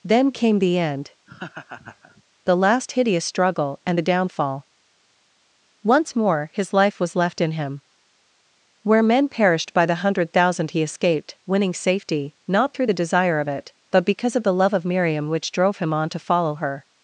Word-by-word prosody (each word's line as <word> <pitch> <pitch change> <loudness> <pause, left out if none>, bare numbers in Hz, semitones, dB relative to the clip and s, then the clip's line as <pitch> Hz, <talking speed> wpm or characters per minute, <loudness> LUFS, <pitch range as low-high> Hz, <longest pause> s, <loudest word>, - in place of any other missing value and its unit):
Then 240 +8 +3
came 230 -4 +2
the 180 -2 +2
end, 145 -4 -4 1.3
the 180 - +4
last 200 +8 +2
hideous 220 -10 +1
struggle 170 -7 -1
and 175 -1 0
the 170 - +1
downfall. 160 -7 -2 1.2
Once 270 +9 +3
more 165 -9 0
his 200 -1 -4
life 195 0 +3
was 175 -2 -2
left 175 -1 -1
in 160 -2 0
him. 140 -3 -6 1.0
Where 220 +1 +4
men 250 +6 +4
perished 185 -10 +1
by 175 -2 +4
the 170 -1 0
hundred 180 -3 -1
thousand 180 -3 +2
he 160 - -1
escaped, 155 0 -2
winning 195 0 +1
safety, 160 -5 -3
not 230 +9 +1
through 260 - -1
the 205 -6 0
desire 175 -1 +2
of 145 -1 -3
it, 140 -1 -7 0.2
but 185 -2 +4
because 225 +5 -1
of 250 - 0
the 195 -3 +2
love 190 +2 +2
of 190 -3 0
Miriam 165 -5 -1
which 160 -1 -3
drove 195 +2 +1
him 165 -4 -2
on 155 +1 -1
to 175 - -8
follow 165 -3 0
her. 140 -2 -6
180 Hz, 175 wpm, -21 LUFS, 160-200 Hz, 1.3 s, the